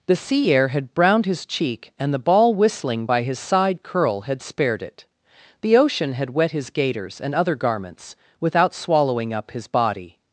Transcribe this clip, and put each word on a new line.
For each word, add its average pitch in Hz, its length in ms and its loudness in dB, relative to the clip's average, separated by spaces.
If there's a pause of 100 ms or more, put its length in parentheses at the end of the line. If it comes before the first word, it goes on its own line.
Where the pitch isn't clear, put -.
The 185 80 4
sea 269 380 0
air 135 160 4
had 135 240 -6
browned 196 320 4
his 190 200 -4
cheek, - 540 -6
and 143 140 -2
the 139 60 -2
ball 208 360 4
whistling 139 520 0
by 120 180 0
his 127 160 -6
side 190 440 0
curl 117 380 0
had 131 200 -6
spared 113 420 -4
it. - 220 -16 (560)
The 220 160 4
ocean 247 360 2
had 127 180 -4
wet 160 220 0
his 143 180 -6
gaiters 123 500 -4
and 143 140 -4
other 165 200 0
garments, 107 600 -6 (240)
without 170 340 2
swallowing 127 600 0
up 107 180 -6
his 117 160 -10
body. 101 520 -2 (140)